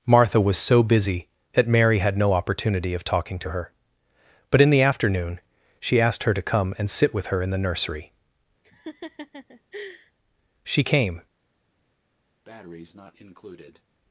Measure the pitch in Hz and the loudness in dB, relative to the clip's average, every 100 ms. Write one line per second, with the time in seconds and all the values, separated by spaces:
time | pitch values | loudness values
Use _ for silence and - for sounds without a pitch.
0 | - 120 117 113 101 95 - 120 110 113 | 6 4 6 4 2 2 4 4 4 2
1 | 98 90 - _ _ - 117 117 113 107 | 2 -2 -8 _ _ -2 2 2 4 2
2 | 101 101 101 92 - 95 110 95 90 87 | 0 0 2 2 0 -2 -2 -2 -4 -6
3 | - 92 - 90 - 87 87 _ _ _ | -4 -4 -4 -8 -6 -8 -10 _ _ _
4 | _ _ _ _ _ 131 143 139 135 139 | _ _ _ _ _ 4 4 4 2 0
5 | 113 92 87 87 _ _ _ _ - 117 | -2 -2 -4 -8 _ _ _ _ -2 2
6 | 117 - - 98 - 113 95 - 104 - | 2 0 -2 -2 -2 -2 -2 -4 0 2
7 | 147 107 - 95 92 95 95 82 - 76 | 0 -2 -4 -4 -2 -4 -4 -4 -4 -8
8 | - _ _ _ _ _ _ _ 320 - | -14 _ _ _ _ _ _ _ -20 -16
9 | 320 - 285 285 - 240 _ 403 403 349 | -18 -16 -20 -20 -20 -20 _ -16 -16 -18
10 | _ _ _ _ _ _ - - - 147 | _ _ _ _ _ _ -6 -4 0 -2
11 | 104 85 _ _ _ _ _ _ _ _ | -2 -8 _ _ _ _ _ _ _ _
12 | _ _ _ _ 104 113 92 85 82 101 | _ _ _ _ -20 -20 -16 -16 -18 -20
13 | 98 _ 101 90 104 85 73 71 _ _ | -20 _ -20 -20 -20 -20 -20 _ _ _
14 | _ | _